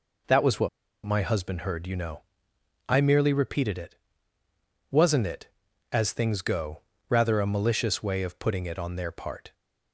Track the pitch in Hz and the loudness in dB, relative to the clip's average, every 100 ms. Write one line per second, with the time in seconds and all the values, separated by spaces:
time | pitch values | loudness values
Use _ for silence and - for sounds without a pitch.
0 | _ _ - 135 135 - 98 _ _ _ | _ _ 2 4 4 2 -2 _ _ _
1 | 104 104 95 110 92 90 92 82 90 90 | -2 -2 0 -2 -2 -6 -4 -6 -4 -6
2 | 85 76 _ _ _ _ _ _ - 139 | -6 -10 _ _ _ _ _ _ 0 2
3 | 143 143 147 139 135 - 117 90 82 _ | 4 4 4 2 0 0 -2 -4 -10 _
4 | _ _ _ _ _ _ _ _ _ 139 | _ _ _ _ _ _ _ _ _ 2
5 | 165 143 95 - - _ _ _ _ 117 | 4 2 0 -4 -14 _ _ _ _ -2
6 | 110 - 113 101 - 92 78 78 _ _ | 0 -2 -2 -2 -2 -4 -4 -10 _ _
7 | _ 120 113 107 101 101 107 113 113 - | _ 2 4 2 0 0 0 0 -2 -2
8 | 104 95 92 - 110 95 90 85 87 90 | -2 -2 -4 -2 -4 -2 -4 -6 -6 -4
9 | 87 - - - - _ _ _ _ | -6 -6 -10 -10 -14 _ _ _ _